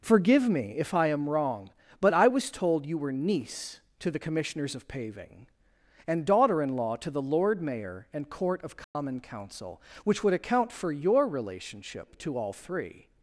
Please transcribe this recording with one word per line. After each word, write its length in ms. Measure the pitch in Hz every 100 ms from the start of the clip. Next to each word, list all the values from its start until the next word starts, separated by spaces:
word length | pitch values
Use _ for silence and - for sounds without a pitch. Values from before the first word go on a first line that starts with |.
Forgive 480 | - 220 180 277 247
me, 260 | 160 101 120
if 160 | 151
I 140 | 180 160
am 220 | 147 147
wrong, 400 | 151 143 107 95 _ _ -
but 120 | 190
I 140 | 170 226
was 220 | 262 -
told 380 | - 180 160 143
you 100 | 165
were 140 | 143
niece 720 | 135 170 185 117 - - - _ _
to 100 | 180
the 100 | 151
Commissioners 580 | 165 160 147 156 143
of 120 | 131 -
Paving, 600 | 135 110 101 87 90 120 _ _ _ _ _ -
and 180 | 165
daughter 380 | 147 202 262 165
in 120 | 139 131
law 180 | 113 117
to 140 | 165
the 100 | 143
Lord 400 | 135 156 196 214
Mayor 460 | 156 120 98 92 -
and 160 | 151 143
Court 340 | - 180 180
of 140 | 156 -
Common 420 | - 147 139 127
Council, 600 | - 110 98 - 95 85 - -
which 180 | 208 202
would 100 | 208
account 380 | 180 - 247 233
for 220 | - 175
your 340 | 147 165 254 277
relationship 920 | 139 104 92 - 104 - 101 - -
to 180 | 165 123
all 160 | 104
three. 560 | - - 180 95 90 _ _